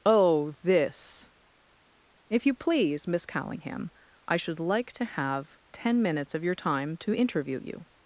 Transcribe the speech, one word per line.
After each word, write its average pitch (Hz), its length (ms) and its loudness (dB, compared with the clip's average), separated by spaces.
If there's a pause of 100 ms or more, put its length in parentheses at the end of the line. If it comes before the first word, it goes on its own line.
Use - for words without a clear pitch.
Oh, 165 580 6
this! - 640 0 (960)
If 233 200 2
you 269 80 2
please, 202 520 2
Miss 170 180 -2
Callingham, - 680 -6 (360)
I 170 80 2
should 165 240 -4
like 196 340 -2
to 247 120 -6
have 139 520 -6 (160)
ten 240 280 0
minutes 156 340 0
of 160 80 -4
your 180 120 0
time 151 440 -2
to - 140 -4
interview 151 460 -2
you!" - 280 -12 (180)